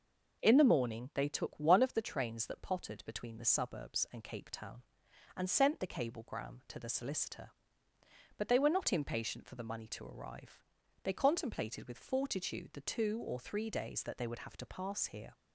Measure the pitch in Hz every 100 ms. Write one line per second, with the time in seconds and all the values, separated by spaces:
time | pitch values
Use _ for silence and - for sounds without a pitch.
0 | _ _ _ _ 208 262 277 151 123 113
1 | 127 - 143 - 156 - 151 185 247 -
2 | - 147 120 113 - - - 90 - 104
3 | - - 117 113 107 - 127 117 117 -
4 | - 117 - 107 - - 104 117 - _
5 | _ - - - 185 - 277 330 185 -
6 | 117 120 110 110 117 120 - - 117 -
7 | 123 151 - - 113 _ _ _ _ _
8 | _ - - - 202 247 285 359 - 156
9 | 143 127 113 123 - 123 113 113 110 -
10 | 120 120 123 123 127 - _ _ _ _
11 | - 190 269 339 233 - - - 113 120
12 | - 262 269 185 - - - - - -
13 | 214 226 - 123 - 202 220 117 117 -
14 | - - 120 117 - - - - 190 202
15 | - 107 110 - _